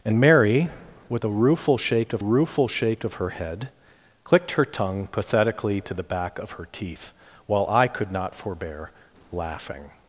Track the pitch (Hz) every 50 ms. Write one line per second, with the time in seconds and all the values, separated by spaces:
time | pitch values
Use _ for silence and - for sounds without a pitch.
0 | _ 107 110 117 131 151 165 143 110 104 113 139 170 160 - - - - - -
1 | - - 120 117 - 107 104 104 113 131 165 160 - - 135 113 - - 120 113
2 | 113 - - 98 101 104 113 131 160 160 - - 135 110 - - - 113 113 -
3 | - 107 - - 92 90 - - 87 80 82 98 127 131 _ _ _ _ _ _
4 | _ _ _ _ _ - 165 180 175 - - - 139 - - - 107 95 95 98
5 | 98 - - 110 101 - - 110 107 113 110 - - 104 101 98 - - 95 90
6 | 87 - 95 90 90 87 - - - - - - 85 - - - 104 87 78 -
7 | - - _ _ - - - - _ - 104 101 98 - 104 120 127 123 - -
8 | 107 95 95 95 92 92 - - - 104 92 82 90 82 76 76 78 - _ -
9 | - _ _ - - _ - 87 82 80 80 80 - - 71 71 71 69 - _
10 | _